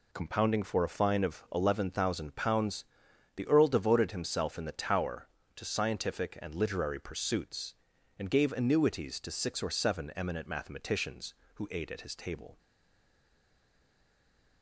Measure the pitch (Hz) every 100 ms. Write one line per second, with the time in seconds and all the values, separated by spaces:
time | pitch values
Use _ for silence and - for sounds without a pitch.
0 | _ - 82 - 110 107 98 92 85 -
1 | 101 101 92 - - 87 98 101 95 101
2 | 92 90 78 - 117 110 107 - - _
3 | _ _ _ - - 147 151 123 104 117
4 | 98 90 85 - 78 - 78 - - 98
5 | 73 62 - _ _ - - - 110 107
6 | - - 90 - 82 80 104 95 76 71
7 | - - - 107 69 - - _ _ _
8 | _ - 98 135 143 120 123 156 139 -
9 | 69 - - - 123 - 98 - - 92
10 | 73 - 90 82 78 76 - 69 - -
11 | - - - _ _ - 104 87 78 -
12 | - - - 78 - - _ _ _ _
13 | _ _ _ _ _ _ _ _ _ _
14 | _ _ _ _ _ _